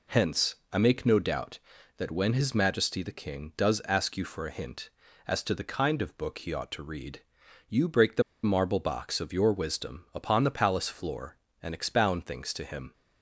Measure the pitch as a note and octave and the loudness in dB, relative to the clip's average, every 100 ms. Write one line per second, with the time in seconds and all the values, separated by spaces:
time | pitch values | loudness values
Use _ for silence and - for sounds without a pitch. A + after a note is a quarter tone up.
0 | _ B2 F2 - - - _ F#2 A#2 B2+ | _ 2 2 0 -2 -4 _ 4 4 4
1 | B2 G#2+ F2+ C#2+ - - _ - - _ | 4 4 4 -4 -4 -14 _ -20 -20 _
2 | F2+ E2 G2+ B2+ C#3 A2 G2 F#2 - F#2+ | -6 0 2 2 0 2 2 2 -4 -4
3 | F2+ - - C#2+ D#2 - G2+ G#2+ - G2 | -8 -8 -10 -8 -10 0 2 2 2 0
4 | - - F2 - D#2 - D2+ - - _ | 0 -4 -6 -6 -8 -6 -8 -10 -16 _
5 | _ - - - - G#2 - - C#3 D3+ | _ -16 -4 -2 0 -4 -2 0 0 0
6 | F#2 - D2+ - - D2 B1 - D2+ D2+ | -4 -4 -8 -6 -6 -6 -6 -10 -8 -8
7 | C2 C#2+ _ _ - - _ A2 E3+ B2 | -10 -14 _ _ -20 -20 _ 0 2 4
8 | A2 - - _ G#2+ F#2+ F#2 G2 E2+ C2 | 4 4 -2 _ 2 4 4 0 0 -4
9 | - - D#2+ F2 A2 F#2+ D#2 - A#1+ E2+ | -6 -6 -2 2 2 2 -2 -4 -6 -12
10 | - - - A2 C#3 - G#2 F#2+ - - | -12 -12 0 2 2 2 2 2 -4 -4
11 | E2+ B1+ C2 _ _ _ D#2+ E2 - A#2+ | -6 -6 -10 _ _ _ -10 -4 0 2
12 | G#2 F2+ - C2 - - D2+ D2 C2 _ | 2 0 -4 -8 -6 -8 -8 -8 -10 _
13 | _ _ | _ _